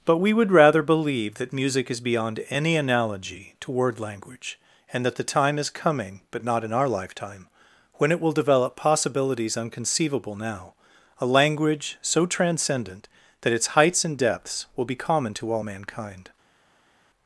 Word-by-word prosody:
But 165 0 +4
we 200 +5 +3
would 225 -2 +3
rather 155 -2 +9
believe 145 -9 0
that 125 +3 -8
music 135 -1 -1
is 125 - -4
beyond 115 -2 -2
any 155 +5 +1
analogy 100 - -2
to - - -9
word 125 -2 -1
language 105 -3 -11 0.3
and 125 0 -3
that 125 - -1
the - - -5
time 145 -1 +1
is 145 - -2
coming, 110 - -4
but 120 -1 -8
not 115 -1 -1
in 110 0 -7
our 140 +3 +1
lifetime, 95 -2 -8 0.5
when 145 +2 +1
it 175 - +1
will 165 -1 0
develop 140 -4 +2
possibilities 135 -7 0
unconceivable 115 - -2
now, 105 -3 -9 0.5
a - - -3
language, 150 +3 +2
so 160 +1 +2
transcendent, 145 - -2 0.3
that 120 - +1
its 115 0 +2
heights 165 +4 +5
and 155 -5 -5
depths 130 -3 -2
will - - -3
be 130 - -5
common 150 -7 -1
to 115 +3 -5
all 110 -1 -2
mankind. 100 -1 -12
125 Hz, 165 wpm, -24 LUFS, 110-150 Hz, 0.5 s, rather